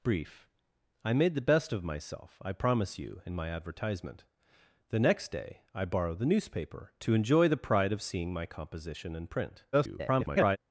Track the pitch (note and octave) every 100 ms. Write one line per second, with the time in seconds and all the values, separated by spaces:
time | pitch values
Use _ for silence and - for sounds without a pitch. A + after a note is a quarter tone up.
0 | B2+ F#2 C#2 - _ _ _ _ _ _
1 | A2+ B2+ F3 C#3+ B2 D#3 - G#2 E2+ D2+
2 | - - C#2 _ F#2+ F#2+ B2 A#2+ G2 -
3 | B1 G2 - F2 E2 E2 E2+ - A2 G2
4 | D2 - _ _ _ _ _ _ _ A2
5 | B2+ G3+ - - - - _ F#2+ F#2+ F#2+
6 | E2+ E2+ B2+ G#3 - F2+ D2+ - - _
7 | - A2+ G#2+ D#3 E3+ D3+ - G#2 F#2+ G#2
8 | - F#2+ F2 F2 E2 - D#2 E2+ D#2+ D#2
9 | F2 E2 E2+ - E2 - _ C#3+ - F#2
10 | - C3 F#2+ C#2+ G#2 G2 _